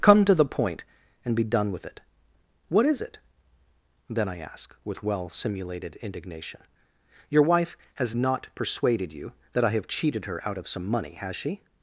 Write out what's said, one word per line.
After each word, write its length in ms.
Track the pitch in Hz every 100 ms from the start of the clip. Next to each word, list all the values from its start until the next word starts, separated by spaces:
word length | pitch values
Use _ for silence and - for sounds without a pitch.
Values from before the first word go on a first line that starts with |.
Come 240 | 220 208
to 80 | 202
the 100 | 165
point 380 | 143 - 104 80 - _ _ _
and 120 | 123
be 80 | 113
done 280 | 113 107 104
with 140 | 92
it. 160 | - - _ _ _ _ _ _ _
What 160 | 180
is 160 | 277 285
it?" 180 | - - _ _ _ _ _ _ _ _ _
Then 180 | 110 98
I 120 | 90
ask, 360 | 78 - - -
with 200 | 104 98
well 260 | 104 98 90
simulated 680 | - 113 98 90 90 87 -
indignation, 640 | 107 90 90 80 - - _ _ _ _ _ _ _
"Your 140 | 151
wife 340 | 151 170 170 - _
has 220 | - 120
not 340 | 120 131 131 -
persuaded 580 | - 117 - 127 113 90
you 200 | 76 76 - _
that 120 | 123
I 60 | 113
have 160 | 107 -
cheated 380 | - 156 113 98
her 200 | 87 104
out 100 | 95
of 120 | 87
some 180 | 95 92
money, 280 | 113 78
has 200 | 85 95
she?" 280 | 95 143 202 _ _